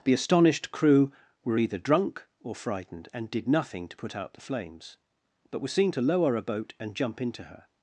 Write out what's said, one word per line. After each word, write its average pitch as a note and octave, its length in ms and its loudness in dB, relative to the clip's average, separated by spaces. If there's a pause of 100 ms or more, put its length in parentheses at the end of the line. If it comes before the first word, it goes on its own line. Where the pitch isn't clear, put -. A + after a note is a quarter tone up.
The C3 100 2
astonished E3 580 4
crew C#3 400 6 (320)
were A2+ 160 0
either A2 220 0
drunk D3+ 460 0 (160)
or A#2 140 -10
frightened, F#2 580 -8
and A2+ 160 -8
did A#2+ 200 -4
nothing B2+ 400 0
to - 80 -18
put - 180 -10
out F#2+ 200 -10
the - 60 -20
flames, F2 560 -10 (540)
but - 100 -6
were C3+ 80 -6
seen G3 240 2
to C#3 80 -2
lower D3 360 2
a G#2 60 -4
boat G#2+ 360 -6
and G#2+ 160 -8
jump A#2+ 260 -4
into A#2 240 -8
her. D#2 200 -20 (180)